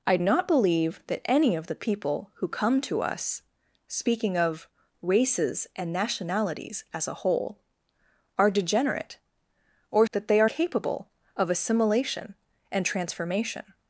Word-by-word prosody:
I 185 - +5
not 205 - +3
believe 175 - +3
that - - -4
any 265 - +4
of 160 +1 -6
the - - -4
people 200 -3 -3
who 185 - -3
come 230 +9 +1
to - - -2
us, - - -3 0.4
speaking 225 -6 -1
of 165 -1 0 0.3
races 230 +8 +2
and 180 -3 -5
nationalities 200 +1 -2
as - - -2
a - - -6
whole, - - -1 0.8
are 200 +2 +6
degenerate, 205 +7 0 0.7
or 220 +1 +6
that 205 -1 -3
they 210 0 +6
are 220 0 +6
capable 325 +10 -2 0.3
of 190 -2 +1
assimilation 220 +4 +1 0.4
and 195 -2 0
transformation. 180 +4 -2
205 Hz, 135 wpm, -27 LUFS, 180-230 Hz, 0.8 s, are